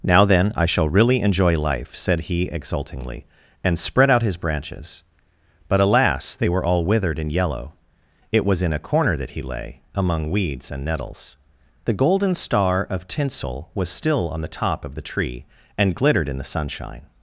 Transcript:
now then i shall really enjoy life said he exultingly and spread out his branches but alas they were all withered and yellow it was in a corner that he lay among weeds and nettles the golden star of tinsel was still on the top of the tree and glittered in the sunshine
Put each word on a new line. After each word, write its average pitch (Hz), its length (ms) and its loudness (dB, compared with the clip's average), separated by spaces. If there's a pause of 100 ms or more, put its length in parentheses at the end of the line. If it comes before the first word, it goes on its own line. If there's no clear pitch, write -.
now 95 220 8
then 98 300 4
i 82 100 2
shall 82 240 2
really 113 320 4
enjoy 90 380 4
life 71 360 -4
said 85 260 0
he 87 220 -2
exultingly 69 840 -6 (360)
and 87 140 2
spread 135 320 2
out 120 140 4
his 95 140 0
branches - 680 -6 (640)
but 98 120 2
alas 98 560 2
they 87 140 0
were 90 140 0
all 87 200 2
withered 90 360 0
and 78 120 -4
yellow 73 420 -2 (580)
it 110 120 4
was 92 200 2
in 82 100 0
a 76 60 -2
corner 139 360 0
that 65 160 -6
he - 120 -8
lay 58 380 -10 (120)
among 82 380 0
weeds 82 400 -2
and 67 120 -6
nettles 69 540 -6 (480)
the 113 80 0
golden 185 400 2
star 95 520 0
of - 220 -6
tinsel 71 680 -4
was 92 140 0
still 127 400 0
on 80 120 -4
the 78 60 -4
top 85 400 -4
of 69 100 -10
the 76 60 -8
tree 65 440 -6 (320)
and 95 180 2
glittered 113 340 2
in 67 80 -4
the 65 120 -6
sunshine 62 580 -6 (160)